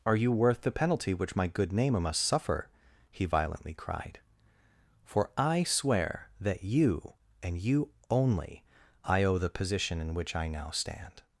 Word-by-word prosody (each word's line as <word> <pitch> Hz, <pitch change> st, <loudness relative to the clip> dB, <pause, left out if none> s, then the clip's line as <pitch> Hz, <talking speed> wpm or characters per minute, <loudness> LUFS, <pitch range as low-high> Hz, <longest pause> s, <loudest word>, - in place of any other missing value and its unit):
"Are 110 Hz, 0 st, +5 dB
you 120 Hz, +3 st, +3 dB
worth 120 Hz, +1 st, +4 dB
the -, -, 0 dB
penalty 160 Hz, -, +1 dB
which 95 Hz, 0 st, -4 dB
my 95 Hz, -2 st, +2 dB
good 95 Hz, +3 st, -1 dB
name 120 Hz, 0 st, +2 dB
must 80 Hz, -2 st, +1 dB
suffer?" 80 Hz, -, +1 dB, 0.4 s
he 95 Hz, -, -3 dB
violently 80 Hz, -3 st, -1 dB
cried. -, -, -9 dB, 0.8 s
"For 105 Hz, 0 st, 0 dB
I 165 Hz, +3 st, +3 dB
swear 130 Hz, -, +1 dB
that 100 Hz, -2 st, -2 dB
you 130 Hz, +6 st, +2 dB, 0.3 s
and 85 Hz, -1 st, -4 dB
you 135 Hz, +9 st, +1 dB, 0.2 s
only 125 Hz, -5 st, +1 dB, 0.4 s
I 95 Hz, +1 st, +3 dB
owe 95 Hz, -1 st, +3 dB
the 90 Hz, -1 st, -1 dB
position 95 Hz, -1 st, -2 dB
in 80 Hz, 0 st, -5 dB
which 85 Hz, -2 st, -4 dB
I 80 Hz, 0 st, -2 dB
now 75 Hz, -2 st, -7 dB
stand!" -, -, -5 dB
95 Hz, 165 wpm, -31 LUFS, 85-120 Hz, 0.8 s, Are